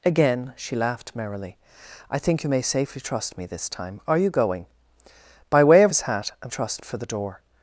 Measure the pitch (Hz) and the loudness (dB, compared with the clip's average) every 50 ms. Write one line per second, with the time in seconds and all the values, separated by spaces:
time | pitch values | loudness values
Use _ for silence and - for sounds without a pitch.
0 | _ 180 165 165 151 131 123 123 127 131 - - - - 127 117 113 120 120 - | _ 2 4 4 4 4 2 0 -6 -10 -12 -14 -10 -6 -4 -2 -2 -2 -4 -6
1 | - - _ 117 110 104 101 98 98 90 - _ _ _ _ - - - - - | -12 -12 _ -8 -8 -8 -8 -8 -10 -12 -14 _ _ _ _ -20 -20 -20 -20 -20
2 | - _ - 143 - 175 165 156 - 147 139 131 123 - - 135 139 - - 131 | -10 _ -8 -2 0 0 0 0 0 -2 -2 0 -2 -2 -2 -2 -2 -2 -6 -12
3 | - - 135 110 - - - - 90 87 92 85 - - - - 90 92 98 104 | -8 -6 -6 -6 -6 -8 -10 -10 -10 -10 -10 -10 -10 -10 -10 -10 -10 -10 -10 -12
4 | _ - 156 170 190 202 - 139 117 98 92 90 - _ _ _ _ _ _ _ | _ -2 0 0 0 0 2 2 0 2 0 -6 -8 _ _ _ _ _ _ _
5 | _ - - - - - - _ _ _ - 147 147 147 160 185 208 202 156 - | _ -20 -20 -20 -20 -20 -20 _ _ _ 4 6 8 10 10 8 8 6 4 -2
6 | - - 113 101 107 - - _ - 117 - - 120 110 - - - - - 107 | -2 -2 -4 -4 -4 -8 -12 _ -14 -12 -6 -6 -6 -6 -6 -12 -10 -10 -10 -10
7 | - - 117 104 101 98 95 - _ _ _ _ | -8 -6 -6 -6 -6 -6 -8 -12 _ _ _ _